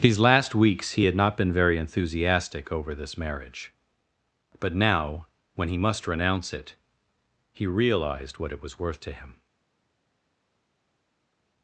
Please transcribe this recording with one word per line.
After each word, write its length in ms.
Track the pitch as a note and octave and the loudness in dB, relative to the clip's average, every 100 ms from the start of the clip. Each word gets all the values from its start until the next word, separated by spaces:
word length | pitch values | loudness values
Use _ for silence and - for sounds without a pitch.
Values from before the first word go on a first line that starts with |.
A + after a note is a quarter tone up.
These 160 | B2 G#2+ | 4 6
last 380 | A#2 C3 C3+ | 6 6 4
weeks 380 | G#2+ A2 F#2 - | 4 4 4 -4
he 120 | - | 2
had 100 | G2 | 2
not 220 | F2+ G2+ G#2 | 4 2 2
been 160 | F#2+ | 0
very 240 | F2 F2 E2 | 4 2 2
enthusiastic 960 | D#2 - E2+ E2 E2+ F2+ - D#2 - | -2 -4 -2 -2 0 0 -2 -12 -8
over 220 | E2 D#2 | -8 -6
this 240 | D2 D2 - | -10 -12 -8
marriage. 560 | D#2 C#2+ B1+ - - _ _ _ _ _ _ _ _ _ | -8 -8 -12 -18 -18 _ _ _ _ _ _ _ _ _
But 160 | F#2+ | -4
now, 520 | F2 G#2+ F2 D2+ D2+ - _ _ - | 2 2 2 -2 -8 -12 _ _ -6
when 120 | E2+ | -2
he 80 | F2 | 0
must 320 | G#2 G#2 - | 0 -2 -4
renounce 460 | E2 F2+ F#2+ - | 0 0 0 -4
it, 200 | D2 - - _ _ _ _ _ _ _ | -12 -14 -20 _ _ _ _ _ _ _
he 140 | - G2 | -6 -2
realized 720 | F#2 A#2+ G2+ D2+ C#2 C2+ - | 2 2 2 0 -6 -10 -10
what 140 | D#2 | -8
it 100 | C#2+ | -8
was 180 | D2 - | -12 -8
worth 220 | E2+ D#2 | -6 -6
to 100 | - | -12
him. 300 | C#2 C2+ - _ _ _ _ _ _ _ _ _ _ _ _ _ _ _ _ _ _ _ _ _ _ | -14 -16 -20 _ _ _ _ _ _ _ _ _ _ _ _ _ _ _ _ _ _ _ _ _ _